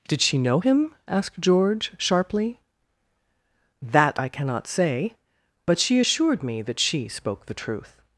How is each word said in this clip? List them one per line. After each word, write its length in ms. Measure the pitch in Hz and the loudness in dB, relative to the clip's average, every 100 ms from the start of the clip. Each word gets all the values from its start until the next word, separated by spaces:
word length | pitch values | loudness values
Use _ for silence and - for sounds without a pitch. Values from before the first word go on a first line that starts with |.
| - | -4
'Did 140 | 151 | -2
she 160 | - 139 | 0 2
know 220 | 123 135 | 2 2
him?' 380 | 247 269 311 _ - | 4 4 2 _ -4
asked 300 | 190 - - | -4 -4 -2
George, 520 | 180 180 196 220 - - | 4 4 4 0 -6 -6
sharply. 640 | - 180 185 208 220 240 _ _ _ _ _ _ _ _ _ _ _ _ | 0 0 0 -2 -4 -6 _ _ _ _ _ _ _ _ _ _ _ _
'That 340 | 123 147 147 - | 0 2 2 0
I 100 | 131 | -6
cannot 380 | - 139 117 - | -4 -4 -4 -4
say, 480 | - 175 123 208 _ _ _ _ _ | 0 0 0 -4 _ _ _ _ _
but 140 | - 170 | 0 0
she 220 | - 254 | 2 2
assured 440 | 240 - 320 233 | 2 2 0 0
me 200 | 127 113 | -4 -6
that 180 | 110 120 | -6 -4
she 280 | - 156 107 | -2 -2 -6
spoke 380 | - 110 98 - | -8 -6 -8 -10
the 80 | |
truth. 460 | - - 107 - _ _ | -10 -6 -8 -8 _ _